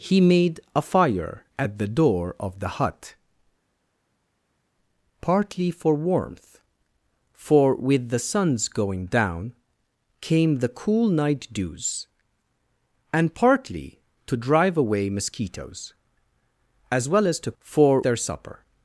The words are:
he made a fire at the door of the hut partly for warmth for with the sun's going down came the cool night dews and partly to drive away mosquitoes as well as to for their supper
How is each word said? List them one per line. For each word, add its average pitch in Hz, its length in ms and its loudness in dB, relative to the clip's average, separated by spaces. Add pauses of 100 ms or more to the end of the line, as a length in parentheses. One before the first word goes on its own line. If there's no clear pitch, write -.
he 190 180 2
made 175 420 4 (140)
a 143 60 2
fire 110 600 0 (160)
at 107 180 -4
the 104 100 -2
door 104 520 0
of 95 200 -8
the 95 200 -8
hut - 340 -4 (2000)
partly 180 500 -2
for 156 240 0
warmth 147 640 -4 (720)
for 139 440 4
with 127 340 0
the 120 100 -2
sun's 156 480 0
going 98 380 -4
down 98 480 -2 (680)
came 160 380 2
the 127 100 -2
cool 220 400 0
night 147 460 0
dews 90 540 -8 (1040)
and 160 200 0
partly 240 680 0 (260)
to - 80 -2
drive 156 420 0
away 104 320 0
mosquitoes 98 840 -8 (960)
as 127 160 -2
well 202 180 2
as 170 140 0
to - 180 -8
for 139 460 4
their 123 140 2
supper - 460 -10 (220)